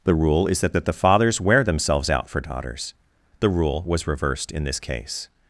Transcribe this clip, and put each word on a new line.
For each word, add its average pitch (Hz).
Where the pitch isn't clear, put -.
The 90
rule 80
is 90
that 90
that 85
the 87
fathers 107
wear 110
themselves 80
out 65
for -
daughters; 64
the 110
rule 82
was 85
reversed 71
in 78
this 69
case. -